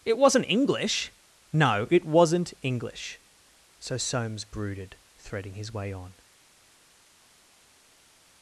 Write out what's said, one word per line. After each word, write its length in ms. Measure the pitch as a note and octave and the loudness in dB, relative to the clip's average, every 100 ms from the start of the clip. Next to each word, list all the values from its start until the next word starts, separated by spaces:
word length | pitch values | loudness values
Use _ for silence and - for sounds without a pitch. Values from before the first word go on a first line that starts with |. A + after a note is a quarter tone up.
It 140 | - A3+ | 0 4
wasn't 320 | C#4 B3 - | 6 6 2
English! 640 | G3 C4+ C3 G3+ - - _ _ _ _ | 2 2 0 -2 -4 -6 _ _ _ _
No, 340 | D#3 C#3+ G#2 A#2 | 2 4 2 4
it 140 | F3 | 2
wasn't 480 | D#3 D#3 E3+ F3 E3+ - | 4 4 6 2 -2 -6
English! 580 | C3 B2 A2+ - - - _ _ _ _ _ _ | -4 -4 -6 -12 -14 -16 _ _ _ _ _ _
So 180 | - B2+ | -8 -6
Soames 480 | - C3 A2+ G#2+ | -4 -4 -4 -8
brooded, 520 | - A2 G2+ G2 F#2 - _ _ | -10 -8 -8 -8 -14 -18 _ _
threading 360 | - G#2 G2 | -10 -10 -10
his 200 | G2 G#2+ | -12 -10
way 200 | A2 G2+ | -8 -8
on. 220 | F#2+ F2+ - _ _ _ _ _ _ _ _ _ _ _ _ _ _ _ _ _ _ _ _ _ _ | -10 -14 -20 _ _ _ _ _ _ _ _ _ _ _ _ _ _ _ _ _ _ _ _ _ _